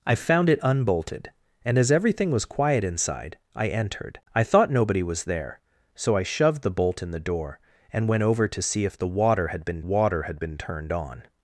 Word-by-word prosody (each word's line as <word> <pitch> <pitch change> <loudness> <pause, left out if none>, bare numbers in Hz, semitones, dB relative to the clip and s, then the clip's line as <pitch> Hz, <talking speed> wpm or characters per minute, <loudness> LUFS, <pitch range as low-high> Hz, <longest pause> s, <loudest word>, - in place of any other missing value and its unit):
I 120 - +3
found 165 +6 +3
it 150 - +6
unbolted, 130 -11 0 0.3
and 120 +1 +1
as 125 +1 +5
everything 200 +3 +3
was 110 -6 +1
quiet 140 -5 +1
inside, 85 -3 -3 0.2
I 110 - -2
entered. 110 -3 -5
I 115 - +4
thought 200 - +5
nobody 105 -7 +2
was 85 -1 -4
there, 80 -7 -5 0.3
so 115 - 0
I 95 - +1
shoved 155 - +1
the 100 - 0
bolt 90 0 -1
in 90 - -8
the 85 - -6
door, 80 -4 -5 0.3
and 110 0 -1
went 110 -1 +2
over 110 0 +3
to 100 -2 -7
see 105 +2 0
if 95 - -5
the 90 - -3
water 100 -2 +2
had 90 -4 -7
been 85 -1 -7
water 95 -2 +1
had 75 - -8
been 80 -1 -8
turned 75 0 -9
on. 80 -8 -6
100 Hz, 210 wpm, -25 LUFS, 85-120 Hz, 0.3 s, it